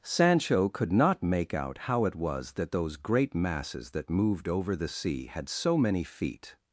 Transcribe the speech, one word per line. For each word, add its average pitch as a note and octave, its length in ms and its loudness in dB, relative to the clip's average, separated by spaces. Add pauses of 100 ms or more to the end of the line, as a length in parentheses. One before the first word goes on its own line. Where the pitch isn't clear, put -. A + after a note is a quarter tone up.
Sancho E3 640 4
could G2 240 -2
not C#3+ 300 4
make F2 320 0
out C2+ 320 -6
how A#2+ 200 2
it F2+ 100 -2
was D2 380 -4
that E2+ 200 -4
those D#2+ 240 -2
great B2+ 400 0
masses D2+ 560 -2
that D#2 180 -6
moved F#2 380 0
over F#2 300 -2
the D#2 100 -2
sea C2+ 380 -4
had C#2+ 240 -10
so E3+ 280 0
many G2+ 280 2
feet. - 500 -8 (180)